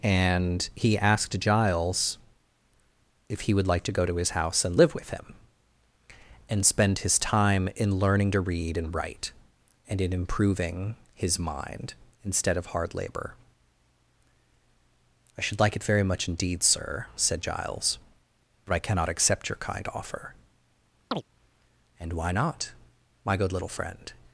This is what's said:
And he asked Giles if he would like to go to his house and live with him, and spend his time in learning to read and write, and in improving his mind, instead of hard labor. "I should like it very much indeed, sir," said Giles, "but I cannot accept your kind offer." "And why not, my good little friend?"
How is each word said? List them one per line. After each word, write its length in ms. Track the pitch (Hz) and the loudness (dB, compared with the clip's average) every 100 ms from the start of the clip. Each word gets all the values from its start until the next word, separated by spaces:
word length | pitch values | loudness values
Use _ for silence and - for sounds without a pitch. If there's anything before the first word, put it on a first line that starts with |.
And 640 | 107 95 92 90 90 87 - | 2 2 4 2 2 0 -4
he 220 | - 113 107 | 0 0 4
asked 420 | 101 107 - 98 | 4 2 0 -2
Giles 760 | 110 107 107 85 85 95 - - - _ _ _ _ _ _ _ _ _ _ | 2 4 4 2 0 -2 -4 -6 -18 _ _ _ _ _ _ _ _ _ _
if 120 | 104 | -6
he 120 | - | 0
would 140 | 98 92 | 2 2
like 160 | 90 | 0
to 80 | - | 0
go 140 | 95 | 0
to 120 | 90 87 | 0 0
his 140 | 87 | -2
house 340 | 87 82 - | -2 0 0
and 140 | 92 90 | 2 6
live 180 | 165 | 6
with 160 | - - | 4 -10
him, 240 | - - - - _ _ _ _ _ - - - - - | -12 -12 -20 -20 _ _ _ _ _ -20 -20 -20 -20 -4
and 160 | 104 | 2
spend 340 | - - 101 98 | 2 4 2 2
his 200 | 104 - | 0 0
time 500 | - 110 101 98 92 | 2 4 4 4 0
in 240 | - 107 98 | 0 0 4
learning 320 | 98 98 101 | 4 4 4
to 100 | 98 | 2
read 360 | 92 85 82 82 | 0 -2 -2 -2
and 180 | 80 | -2
write, 380 | 85 80 - - - - _ _ _ - | -4 -6 -8 -12 -12 -20 _ _ _ -6
and 140 | 95 | -2
in 120 | 90 | 0
improving 840 | 90 87 - 101 92 85 87 98 113 - | 0 -2 2 2 2 -2 -4 -6 -8 -16
his 260 | - 90 - | -6 -2 -2
mind, 540 | 82 71 - - - - - _ | -2 -4 -8 -10 -12 -14 -20 _
instead 320 | 101 - - 87 | -4 -2 0 0
of 100 | - | -2
hard 280 | 87 85 | -4 -4
labor. 400 | 90 90 - - - - _ _ _ _ _ _ _ _ _ _ _ _ _ _ _ _ _ _ - | -4 -8 -8 -12 -14 -20 _ _ _ _ _ _ _ _ _ _ _ _ _ _ _ _ _ _ -8
"I 40 | |
should 180 | - 107 | -6 2
like 160 | 107 | 2
it 80 | 107 | 2
very 200 | - 104 | 0 2
much 240 | 98 90 - | 2 0 -2
indeed, 360 | 85 90 90 | -2 -2 2
sir," 440 | - - - - - | 2 2 -2 -8 -10
said 280 | - - 82 | -4 -2 -2
Giles, 580 | - - - - - - - _ _ _ _ _ | -4 -4 -6 -4 -4 -4 -14 _ _ _ _ _
"but 100 | - | -2
I 40 | 87 | -2
cannot 300 | - 95 82 | 2 0 0
accept 400 | 87 - 101 - | 0 2 0 -2
your 80 | - | -8
kind 320 | - 98 - | -6 -8 -8
offer." 420 | - - - - - _ _ _ _ _ _ _ 208 - _ _ _ _ _ _ _ | -10 -10 -12 -12 -20 _ _ _ _ _ _ _ -8 -8 _ _ _ _ _ _ _
"And 160 | 85 | -6
why 180 | 82 85 | -2 0
not, 400 | 92 156 - - - - _ _ _ | 0 0 -4 -12 -14 -20 _ _ _
my 120 | 110 95 | -2 0
good 160 | 95 | 0
little 160 | 92 87 | -2 -6
friend?" 420 | - 85 - - - - | -8 -8 -10 -18 -20 -20